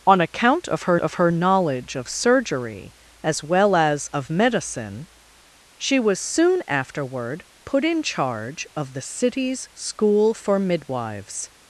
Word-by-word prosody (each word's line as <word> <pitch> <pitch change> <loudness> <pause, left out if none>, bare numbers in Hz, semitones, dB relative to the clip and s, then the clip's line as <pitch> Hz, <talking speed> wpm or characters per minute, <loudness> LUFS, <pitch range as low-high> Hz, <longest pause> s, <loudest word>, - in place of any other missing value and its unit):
On 195 0 +8
account 245 - +2
of 160 - -3
her 175 -2 +3
of 160 - -3
her 175 -1 +4
knowledge 170 -7 +1
of 130 -3 -7
surgery, 145 - 0 0.3
as 155 -1 -1
well 185 +5 +4
as 150 -4 +2
of 145 -3 -5
medicine, 160 - -1 0.7
she 270 -1 +2
was 205 -7 +2
soon 355 +2 +2
afterward 130 +1 -4 0.2
put 275 +2 0
in 325 -1 +1
charge 130 - -4
of 150 -4 -7
the 135 - -8
city's 260 - -3
school 215 +1 +2
for 200 -2 0
midwives. 130 - -4
170 Hz, 140 wpm, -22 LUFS, 135-220 Hz, 0.7 s, On